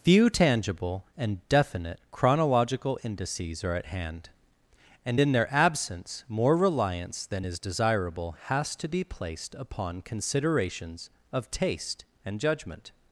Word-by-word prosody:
Few 210 +7 +9
tangible 100 - +2
and 100 -5 -4
definite 95 -12 +2
chronological 130 -2 +3
indices 90 -6 -6
are 90 -2 -1
at 90 - -4
hand, 85 -3 -8 0.8
and 125 +3 +3
in 145 -1 +6
their 115 +1 +2
absence 145 - +2
more 115 +8 +4
reliance 105 - 0
than 95 -2 -5
is 90 -1 -5
desirable 90 -4 -1
has 140 +3 -1
to 170 - -6
be 180 +3 -1
placed 85 - -9
upon 90 +1 -7
considerations 100 - -2 0.2
of - - -4
taste - - -3 0.2
and 105 +2 -7
judgment. 155 0 -3
110 Hz, 130 wpm, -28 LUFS, 90-145 Hz, 0.8 s, Few